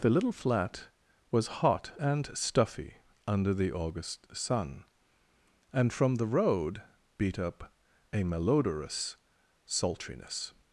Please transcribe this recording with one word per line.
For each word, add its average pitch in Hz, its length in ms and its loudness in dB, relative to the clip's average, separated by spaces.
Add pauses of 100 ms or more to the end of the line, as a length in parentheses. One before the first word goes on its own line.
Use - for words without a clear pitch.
The 120 80 6
little 196 220 4
flat 110 580 -2 (400)
was - 320 0
hot - 380 2
and 143 380 0
stuffy - 640 0 (280)
under 98 260 2
the 92 200 0
August 80 600 -6
sun, 78 520 -4 (880)
and 123 180 4
from 131 240 2
the 117 100 0
road 107 560 2 (360)
beat 95 200 0
up - 360 -6 (400)
a 104 100 0
malodorous 87 920 0 (480)
sultriness. - 880 -6 (200)